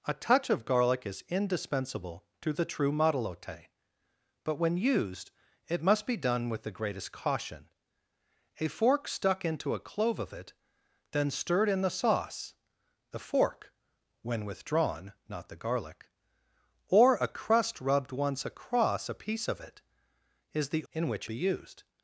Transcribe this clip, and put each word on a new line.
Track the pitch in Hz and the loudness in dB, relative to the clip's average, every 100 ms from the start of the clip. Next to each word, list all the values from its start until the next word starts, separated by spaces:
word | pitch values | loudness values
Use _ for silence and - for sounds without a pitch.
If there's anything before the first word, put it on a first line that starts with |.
A | - | -4
touch | 143 - 269 - | -6 2 2 4
of | 165 | -2
garlic | 113 123 123 127 | 2 4 4 2
is | 101 95 - | -2 -10 -4
indispensable | 185 202 175 - 135 131 104 90 85 _ _ | -2 0 -2 -2 -4 -2 -6 -8 -10 _ _
to | 160 | -4
the | 151 | -2
true | 165 - 143 | -2 0 0
matelote, | 151 156 143 107 85 - 82 - _ _ _ _ _ _ _ | 4 2 2 -2 -6 -10 -12 -14 _ _ _ _ _ _ _
but | - | -6
when | 151 165 | 0 0
used | 175 240 233 101 92 - _ _ _ - | 2 2 2 0 -6 -14 _ _ _ -6
it | 165 | 0
must | 165 214 - | 4 2 2
be | 220 | -2
done | 131 120 120 | 0 0 0
with | 113 | -2
the | 110 | -6
greatest | 92 107 95 - | -2 -4 -2 -10
caution; | - 151 135 - 78 78 _ _ _ _ _ _ _ _ - | -4 -2 -2 -4 -12 -16 _ _ _ _ _ _ _ _ -6
a | 156 | -6
fork | - 226 277 - | 2 2 2 -2
stuck | - 190 190 | -2 -2 0
into | 165 156 147 | -2 -2 -2
a | 107 | -4
clove | - - 226 170 | -4 -2 -2 0
of | 95 | -6
it, | 85 95 _ _ _ _ _ _ | -8 -14 _ _ _ _ _ _
then | 147 143 | -2 0
stirred | - - 175 208 | -2 -2 2 2
in | 190 | 2
the | 185 | 0
sauce | - 240 123 - - - _ _ _ _ _ _ | 0 2 2 0 -10 -14 _ _ _ _ _ _
(the | 117 | -10
fork, | - 277 135 - - _ _ _ _ _ | -2 2 2 0 -20 _ _ _ _ _
when | 120 117 | -4 -2
withdrawn, | 104 95 - 156 135 80 98 - - | -2 -6 -2 0 0 -2 -10 -16 -10
not | 95 - | -10 -8
the | 82 | -8
garlic), | 113 123 78 - - _ _ _ _ _ _ _ _ | -2 -2 -4 -14 -20 _ _ _ _ _ _ _ _
or | 190 254 214 | 8 8 6
a | 127 | 0
crust | - - 226 214 - | -4 2 2 2 -4
rubbed | 135 143 135 | 2 2 2
once | 131 143 139 | -2 0 0
across | 127 - - 247 165 101 - | -6 -8 -2 2 2 0 -4
a | |
piece | 113 - 220 - | -6 -4 -4 -2
of | 98 | -4
it, | - - _ _ _ _ _ _ _ | -6 -16 _ _ _ _ _ _ _
is | 156 139 | -4 -2
the | 156 - | -2 -4
in | 156 160 | -2 -2
which | 104 | -2
be | - | -4
used. | 113 185 160 - - _ _ | -2 -2 -2 -6 -20 _ _